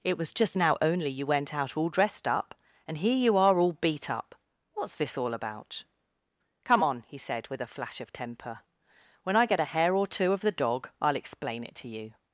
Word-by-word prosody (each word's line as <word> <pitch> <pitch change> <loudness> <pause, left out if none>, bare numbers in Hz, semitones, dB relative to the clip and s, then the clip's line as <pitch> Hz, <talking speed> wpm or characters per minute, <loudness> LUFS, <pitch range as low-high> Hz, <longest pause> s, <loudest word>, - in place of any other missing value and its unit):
"It 185 -1 0
was 165 -2 -1
just 225 -4 +3
now 170 -4 +4
only 160 -1 +2
you 135 +1 -5
went 145 0 0
out 140 -2 -3
all 160 +2 +1
dressed 195 +5 +1
up, - - -1 0.3
and 160 - -6
here 220 +10 +2
you 235 -6 +4
are 190 -1 +6
all 175 0 +4
beat 155 -1 -1
up. - - -6 0.4
What's 415 - -6
this 150 -3 -1
all 125 -2 -2
about?" 110 -2 -8 0.8
"Come - - +5
on," 125 -4 +1
he 140 - -13
said 115 -3 -5
with 135 -1 -7
a 125 - -5
flash - - -7
of - - -12
temper. 120 -1 -10 0.6
"When 190 +2 -1
I 230 +2 +7
get 200 -6 +1
a 160 - +3
hair 165 +5 +2
or 200 +1 +2
two 190 -1 +2
of 195 - -2
the 215 - +2
dog, 125 - -2
I'll 150 -1 +3
explain 120 -3 -5
it - - -14
to 125 - -7
you." 110 -1 -11
155 Hz, 225 wpm, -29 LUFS, 125-190 Hz, 0.8 s, I